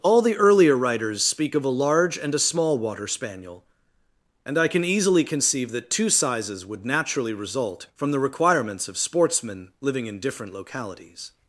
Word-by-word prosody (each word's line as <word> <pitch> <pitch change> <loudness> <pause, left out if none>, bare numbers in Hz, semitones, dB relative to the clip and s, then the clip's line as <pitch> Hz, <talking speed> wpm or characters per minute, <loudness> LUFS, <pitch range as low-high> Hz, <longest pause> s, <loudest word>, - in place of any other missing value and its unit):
All 235 +2 +5
the 235 -2 +2
earlier 200 -8 +6
writers 115 -5 -1
speak 150 -1 0
of 150 -2 0
a - - -1
large 150 +6 +1
and 150 0 -6
a - - +1
small 160 -2 +2
Water 105 -2 -7
Spaniel, 95 -7 -8 0.8
and 140 +4 -6
I 165 0 +4
can 175 +3 0
easily 185 -2 +3
conceive 135 -5 0
that 120 0 -8
two 220 +1 +1
sizes 110 - +1
would 105 +2 -13
naturally 135 -5 -2
result 105 -2 -7
from 145 - -3
the 140 -2 -1
requirements 140 - 0
of 100 - -14
sportsmen 115 - -1
living 135 -3 -3
in 105 -2 -11
different 115 -4 -8
localities. 95 -2 -12
135 Hz, 170 wpm, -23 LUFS, 110-165 Hz, 0.8 s, earlier